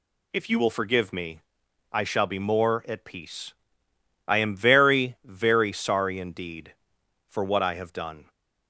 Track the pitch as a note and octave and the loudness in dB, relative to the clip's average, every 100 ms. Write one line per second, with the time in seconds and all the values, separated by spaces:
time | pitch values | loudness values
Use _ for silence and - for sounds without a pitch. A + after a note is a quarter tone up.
0 | _ _ _ G3 - A3+ A#3 - G2+ B2 | _ _ _ -8 -2 2 2 2 2 2
1 | G2+ F2+ E2+ D#2+ _ _ _ _ _ G#2+ | 2 -6 -8 -12 _ _ _ _ _ -4
2 | G2+ A2+ G2 F#2+ G2+ A2 A2+ A2+ - A2 | -2 0 0 -2 0 2 2 0 -4 -10
3 | - F#2 D#2 - - _ _ _ _ _ | -10 -16 -14 -14 -14 _ _ _ _ _
4 | _ _ - G#2+ G#2+ F#2+ A#2 C3+ C#3 C3+ | _ _ -2 0 0 2 6 6 6 2
5 | B2+ B2 B2+ F#2+ A2+ A2+ G#2 F#2+ - G2 | -2 -8 -20 -2 2 2 2 -2 -2 0
6 | G2 F#2 F2+ E2+ F2 E2 D2+ _ _ _ | 0 -4 -10 -10 -10 -12 -16 _ _ _
7 | _ _ _ - G2 G2+ F2+ F2 F2+ F#2 | _ _ _ -6 0 2 0 -2 -10 -8
8 | E2 D#2 D2+ _ _ _ | -10 -12 -20 _ _ _